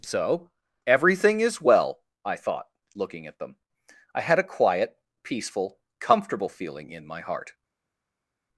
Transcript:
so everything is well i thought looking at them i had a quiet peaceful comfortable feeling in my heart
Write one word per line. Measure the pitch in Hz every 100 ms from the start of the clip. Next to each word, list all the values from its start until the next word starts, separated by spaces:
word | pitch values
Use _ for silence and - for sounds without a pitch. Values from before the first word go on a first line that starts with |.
so | - 101 85 170 - _ _ _ -
everything | 131 175 190 208 214
is | 226 -
well | 151 101 69 - _ _
i | 101
thought | 87 - 80 - _ _
looking | 101 95 82 78
at | _
them | 65 - _ _ _ - _
i | 117
had | 139 170
a | 185
quiet | - 107 90 113 _ _ _
peaceful | - 120 - 104 95 _ _ _
comfortable | - 110 101 107 95
feeling | - 85 71 76
in | 82
my | 76 82
heart | 87 85 - _ _ _ _ _ _ _ _ _ _